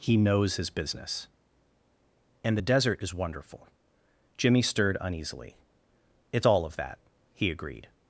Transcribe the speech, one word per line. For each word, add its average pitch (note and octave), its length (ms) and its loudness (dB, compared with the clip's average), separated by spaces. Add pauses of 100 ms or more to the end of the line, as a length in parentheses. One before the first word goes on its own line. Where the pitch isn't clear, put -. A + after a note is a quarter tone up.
"He A#2 160 4
knows G2+ 380 4
his F2 160 -6
business."" - 560 -8 (1160)
And A2 140 2
the G#2+ 60 0
desert B2 420 2
is F#2 100 -8
wonderful." E2 540 -8 (680)
Jimmy B2 260 4
stirred G2+ 380 0
uneasily." D#2 560 -8 (760)
It's A#2+ 160 0
all G2 220 4
of D2+ 100 -10
that," C2+ 220 -8 (360)
he G2+ 160 -2
agreed. D2 380 -10 (220)